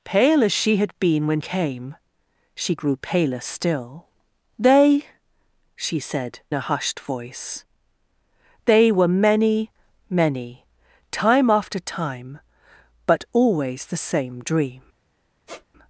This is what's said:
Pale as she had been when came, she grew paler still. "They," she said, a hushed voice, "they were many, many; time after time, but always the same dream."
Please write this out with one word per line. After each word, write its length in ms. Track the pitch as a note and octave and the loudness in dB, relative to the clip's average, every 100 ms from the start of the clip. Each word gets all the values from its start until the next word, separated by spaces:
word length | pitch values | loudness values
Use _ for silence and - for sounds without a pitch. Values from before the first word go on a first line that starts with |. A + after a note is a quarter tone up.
Pale 400 | - G3 C4+ D#4 | 0 2 4 4
as 100 | G#3+ | 2
she 240 | - G#3+ G#3 | 0 0 2
had 160 | G3+ _ | 0 _
been 280 | F3+ D#3 D3+ | 0 2 0
when 120 | D#3 | -2
came, 580 | C#3+ F#3 D#3 B2 B2+ - _ _ _ _ _ | -2 -4 -4 -4 -12 -16 _ _ _ _ _
she 200 | - - | -10 -6
grew 200 | E3 D3 | -2 -2
paler 440 | C3+ - F3+ D3+ B2 | -4 -2 -2 0 -4
still. 640 | - - F3 D3 A#2+ D3+ _ _ _ _ _ - | -10 -6 -4 -4 -6 -18 _ _ _ _ _ 0
"They," 480 | B3 C#4 C#4+ C#4+ - _ _ _ _ _ _ | 4 6 6 2 -2 _ _ _ _ _ _
she 240 | - - D#3+ | -12 -6 -6
said, 420 | - D#3 B2 - _ | -4 -6 -6 -12 _
a 120 | C#3+ | -6
hushed 360 | - C#3+ - - | -4 -4 -4 -8
voice, 640 | - B2+ A#2+ - - - _ _ _ _ _ _ _ _ _ _ | -8 -8 -8 -14 -14 -16 _ _ _ _ _ _ _ _ _ _
"they 280 | - A3 A3+ | 2 4 4
were 180 | F#3+ F3 | 4 2
many, 600 | F#3 G#3 G#3+ A3 A3 A3 _ _ _ _ | 4 4 4 2 0 -4 _ _ _ _
many; 560 | F3+ D#3+ C3 A#2+ A#2+ _ _ _ _ _ | 0 0 0 -10 -16 _ _ _ _ _
time 400 | - G#3 B3+ B3 | -2 2 4 4
after 280 | G#3+ - F#3 | 2 0 -10
time, 580 | - - D#3 B2+ B2+ C#3+ _ _ _ - _ _ - | -8 -6 -6 -6 -14 -18 _ _ _ -20 _ _ 0
but 180 | E3 - | 0 2
always 540 | A#3+ B3 E3 C3+ B2+ - | 2 2 2 -2 -6 -8
the 160 | E3+ | -8
same 380 | - D#3+ B2+ B2 | -2 -4 -4 -10
dream." 420 | A#2 D#3+ C#3 B2+ _ _ _ _ _ _ - - _ _ | -2 -2 -2 -6 _ _ _ _ _ _ -18 -18 _ _